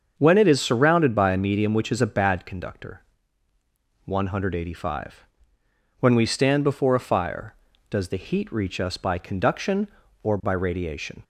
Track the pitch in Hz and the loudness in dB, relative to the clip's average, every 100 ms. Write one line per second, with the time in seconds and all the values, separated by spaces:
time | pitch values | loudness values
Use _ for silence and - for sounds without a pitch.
0 | _ _ 143 196 196 135 - 117 151 170 | _ _ 4 6 6 4 2 2 4 4
1 | 147 107 95 95 98 101 107 110 107 113 | 2 2 2 2 0 0 2 0 -2 -2
2 | 104 104 98 90 - 95 - - - - | 0 2 0 0 -6 -12 -12 -14 -18 -18
3 | _ _ _ _ _ _ _ _ _ _ | _ _ _ _ _ _ _ _ _ _
4 | - 95 98 98 95 85 85 85 85 73 | -4 -2 -2 -2 -4 -4 -6 -8 -6 -6
5 | - - _ _ _ _ _ _ _ _ | -10 -18 _ _ _ _ _ _ _ _
6 | 127 120 113 - 135 143 143 - 135 127 | 4 4 2 2 2 2 0 0 0 0
7 | - 104 87 50 113 _ _ _ _ 104 | 0 -2 -2 -8 -12 _ _ _ _ -4
8 | 90 95 - 190 202 113 95 - 90 - | -4 -8 -4 -6 -4 -4 -4 -4 -6 -4
9 | 95 87 - 98 123 - - 196 214 _ | -4 -4 -6 -2 -2 -2 -4 -2 -4 _
10 | _ _ 107 104 - 92 90 87 85 73 | _ _ -4 -2 -2 -2 -2 -4 -6 -8
11 | - - | -12 -14